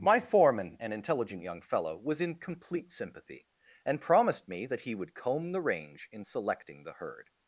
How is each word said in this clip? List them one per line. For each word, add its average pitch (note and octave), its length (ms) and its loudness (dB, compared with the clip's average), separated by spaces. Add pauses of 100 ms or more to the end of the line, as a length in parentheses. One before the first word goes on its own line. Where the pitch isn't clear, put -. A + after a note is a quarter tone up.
My G#3+ 160 8
foreman C3 600 6
an A2+ 140 -4
intelligent G#2+ 500 -2
young E2+ 180 -8
fellow E2 340 -2
was C#3+ 260 -4
in E3+ 180 -4
complete - 500 -8
sympathy, - 560 -12 (400)
and D3 160 0
promised G3 480 4
me F#2 160 -4
that B2+ 160 -4
he A#2+ 140 -6
would G2+ 180 -8
comb D#3+ 380 -2
the F#3 100 -4
range D#2+ 500 -4
in G#2 140 -12
selecting F#2+ 640 -4
the D2+ 80 -10
herd. A1 380 -12 (160)